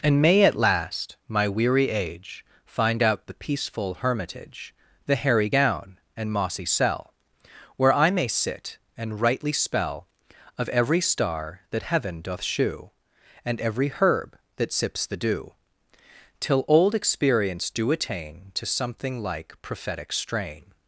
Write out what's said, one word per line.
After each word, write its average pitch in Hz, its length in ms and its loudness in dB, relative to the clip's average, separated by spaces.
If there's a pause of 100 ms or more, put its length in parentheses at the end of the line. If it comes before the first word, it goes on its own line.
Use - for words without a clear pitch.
And 143 180 4
may 185 220 6
at 175 120 6
last 95 600 0 (120)
my 107 200 2
weary 123 420 2
age 90 540 -6 (220)
Find 117 380 0
out 110 240 2
the 98 60 -12
peaceful 104 640 -4
hermitage, - 800 -6 (320)
The 139 100 2
hairy 113 340 2
gown 104 500 0 (180)
and 110 160 -4
mossy 98 340 -2
cell, - 500 -2 (640)
Where 131 160 4
I 151 180 4
may 165 180 0
sit - 480 -6 (200)
and 110 240 -4
rightly 131 320 2
spell 80 540 -2 (500)
Of 120 120 -4
every 123 320 2
star 82 600 -2 (100)
that 113 120 -2
heaven 101 380 -2
doth 92 220 -6
shew, 92 480 -2 (540)
And 120 160 -2
every 117 280 0
herb 160 480 0 (200)
that 117 160 0
sips - 320 -4
the 98 120 -6
dew, 101 360 -2 (840)
Till 135 300 0
old 165 260 6
experience 107 720 0
do 117 220 -2
attain 87 640 -6
To - 100 -6
something 127 560 -4
like 85 400 -6
prophetic 82 520 -6
strain. 85 600 -6 (160)